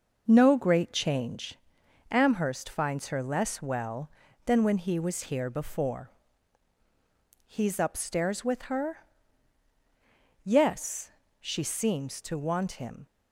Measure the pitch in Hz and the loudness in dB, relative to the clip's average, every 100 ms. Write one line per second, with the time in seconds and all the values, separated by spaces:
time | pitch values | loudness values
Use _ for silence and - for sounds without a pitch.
0 | _ _ - 226 262 277 185 170 170 - | _ _ 6 8 8 6 4 2 2 -2
1 | - 139 117 104 - - _ _ _ _ | -2 -2 -4 -8 -14 -16 _ _ _ _
2 | - 240 277 208 147 127 - - 147 139 | -2 2 2 2 -2 -4 -8 -4 -2 -4
3 | - 143 127 147 220 - 143 123 113 117 | -4 -4 -2 -2 -2 -4 -4 -4 -4 -8
4 | 151 - _ _ - 240 214 202 190 170 | -10 -16 _ _ 2 4 4 0 0 -2
5 | 170 - - 135 127 127 - - 139 120 | -2 -6 -4 -4 -4 -6 -6 -2 -2 -4
6 | - _ _ _ _ _ _ _ _ _ | -12 _ _ _ _ _ _ _ _ _
7 | _ _ _ _ _ - 208 185 160 - | _ _ _ _ _ -2 0 0 -4 -4
8 | - 175 175 208 240 247 - 262 302 320 | -4 -2 -2 -2 -4 -4 -4 -4 -4 -8
9 | _ _ _ _ _ _ _ _ _ _ | _ _ _ _ _ _ _ _ _ _
10 | _ _ _ _ 190 254 302 - - - | _ _ _ _ 2 4 4 0 -8 -10
11 | - _ _ _ - - 147 - 226 160 | -12 _ _ _ -6 -4 -4 -2 -2 -2
12 | 139 - - 160 151 175 190 - 117 117 | -6 -10 -8 -6 -2 -2 -4 -6 -12 -12
13 | 139 _ _ | -20 _ _